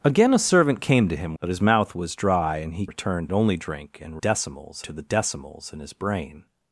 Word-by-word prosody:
Again 220 - +5
a 245 - +6
servant 170 -8 +4
came 125 -8 +4
to 85 - -3
him 80 -3 -8
but 90 - -6
his 90 - -4
mouth 105 -1 +3
was 85 -1 -6
dry, 85 -6 0
and 80 +1 -9
he 100 - -5
return 90 -4 -5
only 105 -1 +2
drink 75 -3 -11
and 80 0 -14
decimals 80 - -4
to - - -12
the - - -12
decimals - - -4
in - - -14
his 70 -2 -14
brain. 95 -6 -6
90 Hz, 215 wpm, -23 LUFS, 80-110 Hz, -, a